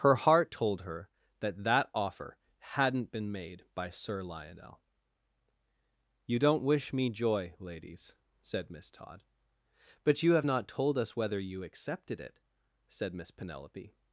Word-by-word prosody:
Her 140 -1 +9
heart 160 +5 +7
told 105 -5 -1
her 85 -3 -9 0.3
that 100 -2 -4
that - - +4
offer - - -4 0.2
hadn't 130 -3 +1
been 105 -2 -5
made 90 -2 -10
by 90 -1 -5
Sir 95 +2 -6
Lionel. 80 -4 -13 1.4
"You 120 0 +1
don't 150 +1 +5
wish 145 0 +2
me 130 -2 +1
joy, 105 -5 0
ladies," 85 -3 -13 0.3
said - - -6
Miss - - -14
Todd. - - -18 0.8
"But 150 +1 +4
you 170 - +8
have 160 -3 +5
not 130 -7 +1
told 140 +1 +1
us 120 0 -2
whether 105 -3 -1
you 95 -1 -7
accepted 85 - -8
it," - - -14 0.5
said - - -6
Miss 90 -1 -11
Penelope. 75 -6 -13
110 Hz, 150 wpm, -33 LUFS, 90-135 Hz, 1.4 s, Her